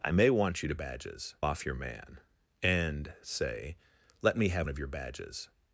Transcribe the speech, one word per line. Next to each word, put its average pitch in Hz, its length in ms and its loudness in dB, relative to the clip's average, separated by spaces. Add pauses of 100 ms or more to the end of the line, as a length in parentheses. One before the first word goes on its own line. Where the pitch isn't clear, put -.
"I 71 80 0
may 101 180 8
want 101 340 4
you 76 60 -2
to 73 60 0
badges 65 680 -8
off 76 240 0
your 71 100 -2
man. 62 460 -10 (400)
And, 82 600 2
say, 58 560 -6 (440)
let 110 160 4
me 104 120 4
have 87 200 0
of 71 100 -4
your 69 100 -4
badges. 64 640 -10 (240)